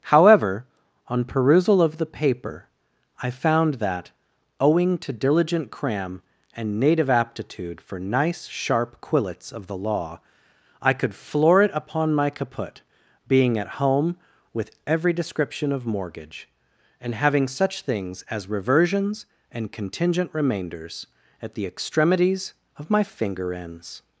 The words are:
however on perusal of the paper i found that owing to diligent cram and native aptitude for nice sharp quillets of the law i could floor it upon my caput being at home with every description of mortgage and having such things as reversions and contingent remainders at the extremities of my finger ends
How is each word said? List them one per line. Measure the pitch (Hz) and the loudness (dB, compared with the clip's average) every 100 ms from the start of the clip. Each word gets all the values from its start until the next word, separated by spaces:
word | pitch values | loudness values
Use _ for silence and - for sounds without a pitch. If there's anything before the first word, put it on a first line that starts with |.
however | - 151 190 208 104 101 - _ _ _ - | 4 6 8 8 4 -4 -8 _ _ _ -4
on | 123 | -2
perusal | 123 135 127 170 180 196 | 0 2 6 6 6 4
of | 165 156 | 2 0
the | |
paper | 160 - 147 123 90 78 - _ _ _ _ _ | -8 0 0 0 -6 -12 -20 _ _ _ _ _
i | 131 | -8
found | 127 165 160 160 | -2 2 2 2
that | 127 104 90 - _ _ _ _ _ | 0 -4 -4 -10 _ _ _ _ _
owing | 143 165 180 180 | 2 4 2 -2
to | - | -6
diligent | 123 135 160 170 170 117 | -2 0 2 0 -4 -6
cram | - 139 104 92 92 _ _ _ | -6 -4 -4 -6 -10 _ _ _
and | - 107 104 | -8 -6 0
native | 139 160 135 | 2 2 2
aptitude | 123 120 - 104 - 87 85 | 2 0 -8 -14 -10 -10 -10
for | _ 92 | _ -8
nice | 95 120 160 175 - | -2 0 -2 -4 -12
sharp | - - 123 120 - | -10 -2 -2 -2 -10
quillets | - 151 98 87 - | -2 -2 -2 -8 -12
of | 110 95 | -14 -10
the | 95 | -6
law | 104 104 82 82 _ _ _ _ _ _ | -2 -2 -4 -12 _ _ _ _ _ _
i | 131 | -2
could | 131 120 | 0 -4
floor | - - 147 156 185 | -6 -4 2 6 6
it | 208 | 4
upon | 156 - 156 160 | 0 -6 -2 0
my | 151 143 | 0 0
caput | - 127 - 95 - _ _ _ _ _ | -4 -8 -6 -10 -12 _ _ _ _ _
being | 131 127 110 | 4 4 2
at | 101 - | -4 -2
home | 139 135 160 175 _ _ _ | 2 2 0 -4 _ _ _
with | 117 104 _ | -6 -6 _
every | - 160 175 | -2 0 0
description | 170 160 - 143 - 147 | -2 -4 -4 -4 -2 -2
of | 139 | -2
mortgage | 120 104 90 80 78 - - _ _ _ _ _ | -2 -4 -6 -10 -16 -18 -20 _ _ _ _ _
and | 120 | -10
having | 110 147 143 131 | 0 2 2 -2
such | - 190 - | 0 -2 -2
things | - 107 92 92 - | -4 -4 -4 -10 -10
as | 110 92 | -10 -6
reversions | 104 95 143 170 196 202 214 - _ _ | -4 2 4 4 0 -2 -4 -12 _ _
and | 120 110 | -8 -8
contingent | - 98 - 175 170 175 | -6 -8 -2 0 0 -2
remainders | 151 143 101 90 85 82 - - _ _ _ | -2 0 -2 -6 -10 -12 -14 -16 _ _ _
at | 107 | -12
the | - | -6
extremities | 98 - - - 160 180 185 190 - _ _ - | -8 -8 -4 2 2 4 2 0 -6 _ _ -16
of | 156 | -2
my | 214 | 0
finger | 208 - 104 92 90 | 0 -2 -4 -2 -4
ends | 90 85 82 - - _ _ | -6 -10 -14 -16 -20 _ _